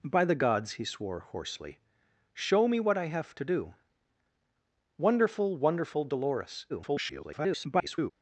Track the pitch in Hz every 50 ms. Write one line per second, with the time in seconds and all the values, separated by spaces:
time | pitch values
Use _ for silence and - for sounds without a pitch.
0 | - 147 - 180 180 175 170 131 131 120 113 104 110 104 - - 113 - - -
1 | 107 95 90 87 - - - 95 80 - - - 78 73 71 _ _ _ _ _
2 | _ _ _ _ _ _ _ - - - 196 208 226 240 240 233 214 214 202 190
3 | 175 156 160 170 156 - - - 139 143 180 147 87 78 - _ _ _ _ _
4 | _ _ _ _ _ _ _ _ _ _ _ _ _ _ _ _ _ _ _ -
5 | 151 208 240 240 226 214 - - 202 196 185 139 131 156 170 170 160 - - 151
6 | 151 131 143 127 135 143 139 113 92 - - - - _ - 85 87 - 143 143
7 | - - - 67 71 76 - - 202 196 165 - - 147 131 180 165 - - -
8 | 151 - _ _